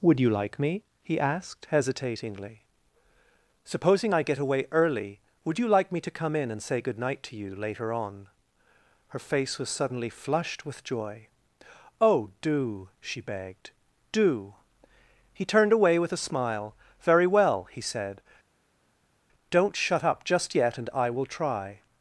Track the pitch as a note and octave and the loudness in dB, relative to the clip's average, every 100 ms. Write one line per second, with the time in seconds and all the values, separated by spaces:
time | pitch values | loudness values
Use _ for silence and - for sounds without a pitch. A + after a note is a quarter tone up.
0 | F3 C3+ B2 G#2 G#2 - C#3+ F#3+ _ _ | 6 6 4 2 -2 -2 -4 -4 _ _
1 | - D#3+ C#3+ E3 - - - D3+ B2+ C3 | -6 -2 0 -2 -8 -20 -2 0 0 -4
2 | B2+ A2+ A#2 G2 G2+ A2 _ _ _ _ | -6 -6 -8 -10 -14 -16 _ _ _ _
3 | _ _ _ _ _ _ - - E3+ G3 | _ _ _ _ _ _ -10 0 2 4
4 | A3+ E3+ D3+ C#3 C#3 C3+ - D#3+ E3 A#2+ | 4 0 0 -2 0 -2 0 2 2 0
5 | G2+ G2+ _ _ D#3+ D#3+ A#3+ G3 F#3 F3 | -8 -14 _ _ -6 -2 2 2 2 -6
6 | E3 - E3 D3+ B2+ G#2+ - B2 A#2+ A2 | -8 -6 -4 -2 -4 -6 -4 -4 -4 -4
7 | B2+ C3+ - G#2+ G2+ F#2+ G#2+ G#2 A2+ A#2 | -6 -6 -12 -12 -10 -6 -8 -6 -6 -4
8 | G#2 G2 F#2+ _ _ _ _ _ _ _ | -6 -10 -20 _ _ _ _ _ _ _
9 | _ C3+ - D3 C3+ - B2+ - C3+ B2 | _ -14 -4 -2 -2 -6 -8 -4 -4 -4
10 | A#2 - - D3+ E3 - D3 - - A#2+ | -6 -8 -2 -2 -2 -10 -12 -12 -6 -6
11 | G#2+ G#2+ A2 _ _ _ - - - _ | -6 -12 -20 _ _ _ -20 -20 -20 _
12 | A3 E3 G#2 _ D#3 D3 B2 G2+ F#2 _ | 4 4 0 _ -2 0 -2 -6 -12 _
13 | - B2+ G#2+ G2+ F#2+ F#2 - _ _ _ | -12 -10 -8 -8 -8 -14 -20 _ _ _
14 | _ A3 G3+ A#2+ G2 - _ _ _ _ | _ 2 4 2 -6 -18 _ _ _ _
15 | _ _ _ _ F#3+ G#3+ G#3 A3+ F#3+ E3+ | _ _ _ _ 2 4 6 6 6 4
16 | E3+ F3+ - C#3+ A#2+ G#2+ G#2+ _ _ _ | 0 -4 -4 -2 -2 -4 -8 _ _ _
17 | - E3+ F3+ G#3 F#3 G2+ F#2 - - A#2+ | 4 6 6 6 4 2 -4 -10 -8 -4
18 | G2+ G2+ _ _ _ _ _ _ _ _ | -6 -8 _ _ _ _ _ _ _ _
19 | _ _ _ _ _ F3+ G3+ - - E3+ | _ _ _ _ _ 2 4 0 0 0
20 | E3+ - - F3+ - D#3 A#2+ A2+ A#2 C3 | 0 -2 0 0 2 2 2 0 -6 -2
21 | A#2+ B2 C3+ - D3+ A2 G2 G2+ _ _ | -2 -2 -6 -4 -4 -4 -8 -16 _ _